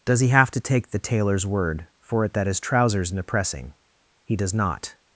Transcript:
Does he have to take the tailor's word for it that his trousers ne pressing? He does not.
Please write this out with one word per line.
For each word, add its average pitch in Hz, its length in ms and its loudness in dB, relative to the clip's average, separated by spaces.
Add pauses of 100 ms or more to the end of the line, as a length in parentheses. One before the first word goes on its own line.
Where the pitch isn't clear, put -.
Does 120 160 2
he 127 100 4
have 131 220 6
to - 80 -4
take 123 300 0
the 107 100 -4
tailor's 101 460 0
word 87 420 -2 (120)
for 110 260 -2
it 101 80 -4
that 98 140 0
his 95 120 -2
trousers 104 540 0
ne 95 80 -4
pressing? 71 520 -4 (500)
He - 120 -2
does 95 180 -2
not. 101 420 -4 (200)